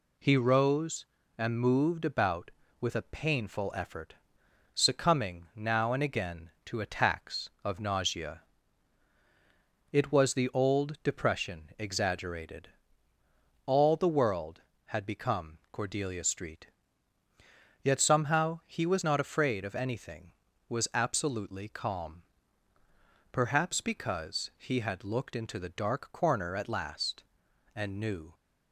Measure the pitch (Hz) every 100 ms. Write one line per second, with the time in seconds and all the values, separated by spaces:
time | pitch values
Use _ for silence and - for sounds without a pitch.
0 | _ _ - 139 120 131 139 147 160 -
1 | - _ _ - 113 117 123 127 156 170
2 | 160 123 98 85 - _ _ _ 120 117
3 | - - 156 143 101 - 98 98 85 82
4 | 80 - _ _ _ _ _ - - -
5 | 175 156 101 87 87 107 110 113 113 131
6 | 147 117 90 85 85 _ - 117 104 -
7 | 113 80 - - - _ 101 95 104 95
8 | 90 87 78 80 _ _ _ _ _ _
9 | _ _ _ _ _ _ _ _ _ 143
10 | 139 143 135 - 127 131 135 139 147 151
11 | - - 120 98 - 82 78 - 107 98
12 | 98 90 90 85 80 80 - _ _ _
13 | _ _ _ _ _ _ - 135 151 160
14 | 180 151 117 90 80 82 _ _ - 110
15 | 98 104 - 101 78 80 _ - 104 101
16 | 98 90 80 - 85 82 - _ _ _
17 | _ _ _ _ - - _ _ 135 135
18 | - 151 147 160 160 165 _ - 165 185
19 | 160 143 139 - 147 101 98 110 131 117
20 | - 80 85 _ _ _ _ 117 - 120
21 | 120 - 156 113 101 95 104 - 113 92
22 | 80 87 _ _ _ _ _ _ _ _
23 | _ _ _ - 120 139 180 - - 220
24 | 120 90 80 - - _ - 127 110 92
25 | 98 117 - 120 113 104 90 - 104 135
26 | - - 170 120 87 95 104 107 76 78
27 | - - _ _ _ _ _ - 104 98
28 | 110 92 78 _ _ _ _